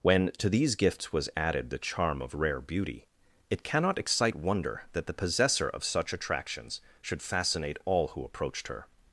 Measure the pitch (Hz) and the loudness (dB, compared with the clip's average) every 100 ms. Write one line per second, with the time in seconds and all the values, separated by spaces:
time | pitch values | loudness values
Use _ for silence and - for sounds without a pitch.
0 | 92 92 92 - 104 107 147 104 95 - | 8 6 4 2 2 4 2 4 2 2
1 | - 78 73 - 80 73 64 65 - - | -4 -2 -2 -2 0 0 -4 -6 -4 0
2 | 85 69 64 71 78 67 - 85 95 57 | 0 0 -4 0 0 0 -4 -4 -4 -6
3 | _ _ _ _ _ - - 156 180 190 | _ _ _ _ _ -4 0 0 2 0
4 | - - 117 76 85 101 69 55 - 85 | -2 2 2 0 0 0 0 -6 -4 -4
5 | - - 90 - 135 - 71 - - 87 | -4 -4 -2 2 4 4 0 -2 -2 0
6 | 82 92 - 71 - - 58 - - - | 0 -4 -2 -2 -2 -10 -10 -12 -14 -14
7 | - 82 - 92 87 82 76 73 - 92 | -6 -6 -2 0 0 0 -2 -4 0 2
8 | 76 71 64 - 71 - - 58 - _ | 2 -4 -8 -4 -4 -4 -8 -10 -12 _
9 | _ | _